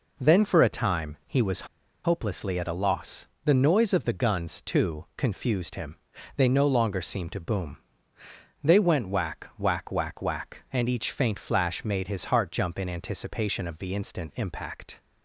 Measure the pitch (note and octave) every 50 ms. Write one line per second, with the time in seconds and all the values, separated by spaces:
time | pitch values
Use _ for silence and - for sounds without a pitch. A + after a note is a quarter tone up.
0 | _ _ _ _ B2+ C#3 E3+ G3+ G#3+ - - E3+ C3 G#2+ - - A#2+ G2+ F2+ E2
1 | D#2 D2+ D2 _ _ _ - C3+ A2+ F#2+ F#2 - - - _ _ _ _ _ _
2 | - E3+ E3+ - - G#2+ - - - G2+ F#2 F2+ E2+ E2+ E2+ F2+ G2 G2 F#2 F2+
3 | - - - - - _ _ _ _ D3+ C#3 C3 C3 D3 F3 G#3+ A#3 G3 - E3
4 | - B2 G#2 F2 B2 A2+ G2 F2 E2+ E2 - - _ - - D#3 A2 F2 D#2 D#2
5 | - _ _ - - A#2+ F#2+ - - B2 G#2+ F#2 E2+ - - - E2 C#2 E2 _
6 | _ _ _ - - - - - C3+ B2 C3 C#3 C#3+ C#3+ C3+ B2 A#2 G#2+ F#2 F#2
7 | F2 - - G2+ F2 D#2+ - G2 E2+ - A2 G2 F2 D2 D2 - _ _ _ _
8 | _ _ _ _ - - - - - _ _ _ - C#3+ F3 G#3 G3 F3 D#3+ C#3
9 | G#2+ F#2 G2 F#2+ E2+ D#2+ - _ - - _ - G2 G2 F2+ E2+ - - G2 F2+
10 | D#2 D#2+ - - G2 F2+ D#2 D2+ - _ - - - _ - B2+ A#2+ A#2+ B2+ A2
11 | - - - - C3+ A2+ G#2 - - - A#2 G2 F2+ F2 - - - G#2+ G#2 F#2+
12 | F#2+ F2+ G#2 F#2 - - C3+ A#2+ G2+ F2 - - G2+ F2 E2+ - F#2+ F2+ F2 E2+
13 | - - G2+ - - - - - A2 G#2 - - F#2+ F2 D#2+ - G2 F2+ F#2+ G#2
14 | G2 - - G2 E2+ D#2 _ - A2 F2 - - - D2 - - - - - -
15 | _ _ _ _